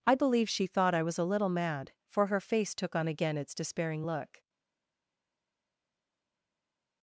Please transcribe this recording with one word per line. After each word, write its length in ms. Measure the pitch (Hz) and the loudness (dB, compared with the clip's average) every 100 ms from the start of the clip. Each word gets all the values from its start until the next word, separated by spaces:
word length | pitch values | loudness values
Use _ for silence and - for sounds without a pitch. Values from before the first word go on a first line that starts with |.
I 100 | - | 2
believe 340 | 262 277 240 220 | 4 4 4 2
she 160 | - | 0
thought 300 | 190 - 185 | 0 2 2
I 80 | 170 | 2
was 160 | 160 165 | 0 -2
a 60 | |
little 240 | 175 208 196 | -2 0 0
mad, 420 | 175 170 143 - _ _ | 0 -2 -4 -8 _ _
for 200 | - 196 | 0 2
her 140 | 202 | 0
face 320 | - 226 196 | 0 0 0
took 220 | - 180 | -4 -4
on 120 | 170 165 | -2 -2
again 300 | 151 160 151 | 0 -2 -2
its 160 | 139 | -6
despairing 540 | - 160 - 165 156 160 | -8 -6 -4 -4 -2 -4
look. 380 | 156 131 - _ _ _ _ _ _ _ _ _ _ _ _ _ _ _ _ _ _ _ _ _ _ _ _ _ _ _ | -6 -8 -16 _ _ _ _ _ _ _ _ _ _ _ _ _ _ _ _ _ _ _ _ _ _ _ _ _ _ _